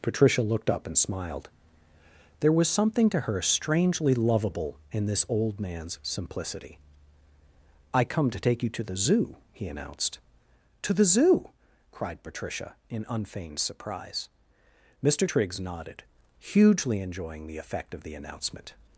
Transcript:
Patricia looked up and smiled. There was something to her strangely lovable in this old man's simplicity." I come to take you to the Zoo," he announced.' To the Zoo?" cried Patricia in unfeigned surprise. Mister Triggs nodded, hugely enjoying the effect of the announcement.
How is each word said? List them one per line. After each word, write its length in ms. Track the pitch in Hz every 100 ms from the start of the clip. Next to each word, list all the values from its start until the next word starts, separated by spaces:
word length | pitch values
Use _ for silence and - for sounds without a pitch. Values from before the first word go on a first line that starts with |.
Patricia 400 | - - 131 -
looked 280 | 107 110 -
up 180 | 85 -
and 100 | 80
smiled. 520 | - 95 87 73 - _ _ _ _ - - - _ _
There 120 | 151
was 160 | 165 165
something 420 | - 214 226 220
to 100 | 160
her 200 | - 98
strangely 760 | - - - 156 180 170 151
lovable 600 | 123 113 113 104 82 76 - -
in 140 | 110
this 200 | 104 104 -
old 300 | 110 110 101
man's 400 | 95 85 82 -
simplicity." 800 | - - 85 - 85 - - - - - - _ - _ _ _ _ _ _
I 100 | 127
come 280 | 123 - 135
to 80 | -
take 240 | 123 120
you 60 | 117
to 140 | -
the 140 | 107 92
Zoo," 400 | 107 226 - - _
he 140 | - 92
announced.' 500 | 73 71 71 - - _ _ _ _ _ _
To 120 | -
the 120 | 180
Zoo?" 460 | 202 214 339 359 - _ _ _ _
cried 320 | - - 80
Patricia 520 | - - 95 - - - _
in 160 | 117 110
unfeigned 500 | 113 101 104 82 76
surprise. 680 | - - - 92 98 - - _ _ _ _ _ _ _
Mister 240 | 139 151
Triggs 340 | 185 135 98 98
nodded, 460 | 92 85 78 - _ _ _ _
hugely 640 | - 202 214 185 131 104
enjoying 480 | 95 90 82 78 78
the 100 | 78
effect 340 | - 90 -
of 120 | 82
the 100 | 78
announcement. 600 | 73 71 73 - - - - -